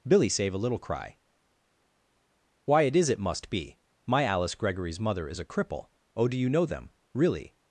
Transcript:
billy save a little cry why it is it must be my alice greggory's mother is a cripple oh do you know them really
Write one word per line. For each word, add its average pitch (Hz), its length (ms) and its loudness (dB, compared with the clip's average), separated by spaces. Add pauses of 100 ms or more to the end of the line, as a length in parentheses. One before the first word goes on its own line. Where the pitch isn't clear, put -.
billy 147 220 6
save 98 240 0
a 95 40 -4
little 117 220 -2
cry 64 380 -8 (1500)
why 151 180 6
it 135 120 2
is 170 140 4
it 113 100 0
must 90 300 -4
be 78 280 -6 (280)
my 131 180 2
alice 92 320 0
greggory's 90 440 -4
mother 98 280 -2
is 82 120 -8
a 85 60 -8
cripple - 420 -6 (280)
oh 117 120 2
do 123 100 -2
you 127 120 0
know 160 160 2
them 65 260 -8 (220)
really 127 420 0 (160)